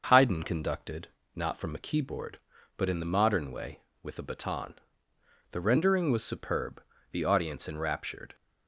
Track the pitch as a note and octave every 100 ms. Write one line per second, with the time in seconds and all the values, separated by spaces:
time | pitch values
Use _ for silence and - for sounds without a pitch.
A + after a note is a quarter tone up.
0 | - B2+ C3 E2 - E2+ D#2+ - - D#2
1 | - _ _ - E2+ - F2 D2 - D3+
2 | C3+ C#2 G#1 - _ - - - F#2 F2
3 | E2+ F#2+ A2 G2+ C#2 A#1+ G#1+ - _ _
4 | D2+ - C#2 - G2 D2+ - - _ _
5 | _ _ _ _ _ F2+ F2+ C3 F#3 F#3
6 | E3 A2+ - - - D#2+ B1+ - _ _
7 | _ - D#2 G2 E2 D2+ - D#2 D#2 D2+
8 | - - - - _ _